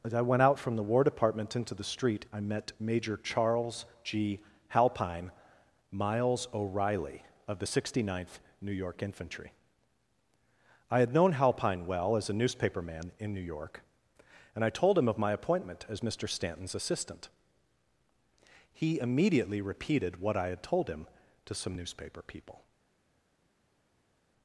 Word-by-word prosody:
As 115 +1 -6
I 120 - +4
went 125 +1 +4
out 135 +1 +8
from 130 -3 -3
the 110 - -1
War 120 +6 +5
Department 110 -6 +1
into 120 -3 -3
the 100 - -9
street 105 +3 -1
I 105 - -6
met 105 +1 -4
Major 110 -1 -1
Charles 115 0 0 0.2
G. 105 -3 -2 0.3
Halpine 100 -7 +2 0.6
"Miles 120 +5 +1
O'Reilly" 100 0 -2 0.2
of 105 -2 -5
the - - -5
Sixty 135 -2 0
ninth 90 -2 -6 0.2
New 100 0 -6
York 95 -3 -6
Infantry. 95 -3 -8 1.4
I 120 - +5
had 120 0 +4
known 180 +4 +8
Halpine 120 - +2
well 95 +5 +1
as 105 -1 -1
a - - -1
newspaper 125 -4 0
man 85 +1 -10
in 105 -2 -6
New 95 - -6
York, 85 -4 -10 0.7
and 110 - -2
I 110 - +4
told 185 - +5
him 120 - +4
of 110 - +1
my 105 -1 +2
appointment 170 - -2
as 105 0 -7
Mister 110 0 -3
Stanton's 90 0 -4
assistant. - - -4 1.4
He 160 +1 0
immediately 125 - +3
repeated 95 - -2
what 105 +1 0
I 90 0 -1
had 90 - -8
told 175 -1 0
him 80 0 -9 0.4
to - - -8
some 90 - -4
newspaper 85 0 -10
people. - - -18
105 Hz, 150 wpm, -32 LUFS, 95-125 Hz, 1.4 s, out